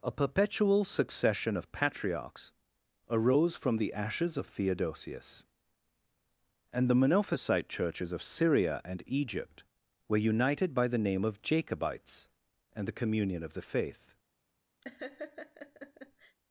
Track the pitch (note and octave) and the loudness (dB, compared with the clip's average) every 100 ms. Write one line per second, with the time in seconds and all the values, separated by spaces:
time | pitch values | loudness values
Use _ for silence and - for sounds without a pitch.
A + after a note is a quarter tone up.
0 | B2+ - C#3 - G3+ - G#3 G3+ G3 - | -6 -2 0 2 2 2 4 4 2 0
1 | - - A#2 G2+ - G2 - - C#3+ - | 0 2 2 2 -2 -2 -4 -2 -2 0
2 | G2 E2 A#1+ - - _ _ _ _ _ | -2 -2 -6 -12 -14 _ _ _ _ _
3 | _ A2+ A#2 C#3 E3+ - C3+ A2+ G#2 G2+ | _ 2 4 4 2 0 0 0 0 -2
4 | G#2 - E3+ D3 - - F#2+ F#2 F2 D2+ | -4 -2 -2 -2 -6 -2 0 2 -2 -2
5 | - B1+ - - - _ _ _ _ _ | -8 -8 -8 -10 -14 _ _ _ _ _
6 | _ _ _ _ _ _ _ B2 B2+ B2 | _ _ _ _ _ _ _ 0 4 4
7 | C3+ F#3 G3+ D3 - F#2 - - F2 - | 6 4 2 -2 2 0 0 -4 -4 -2
8 | F2 F2 - - E3 C3+ F2 D2 - F#2 | -6 -4 -2 2 4 4 2 -2 -6 -10
9 | - C3+ C3 E2+ - - _ _ _ _ | -4 -4 -2 -6 -8 -16 _ _ _ _
10 | _ G#2+ A2 A2 B2+ D3 F#3 B2+ B2 A#2 | _ 2 4 2 2 2 0 0 0 2
11 | G2+ F#2+ G#2+ G2+ - D#3+ - E2+ D#2+ B1 | 2 2 0 -4 -2 -2 0 -4 -4 -4
12 | - - - _ _ _ _ G#2+ G#2 - | -8 -8 -8 _ _ _ _ -6 -6 -2
13 | A#2 A2 G2 F2 D#2+ F#2 - C3 D#2+ - | 0 0 0 -2 -6 -8 -4 -2 -2 -8
14 | - _ _ _ _ _ _ _ B3 - | -20 _ _ _ _ _ _ _ -20 -14
15 | C4+ C#4+ D4 - E4 - C#4 - C#4 - | -16 -12 -14 -14 -20 -18 -20 -18 -20 -20
16 | C4+ _ - _ _ | -20 _ -20 _ _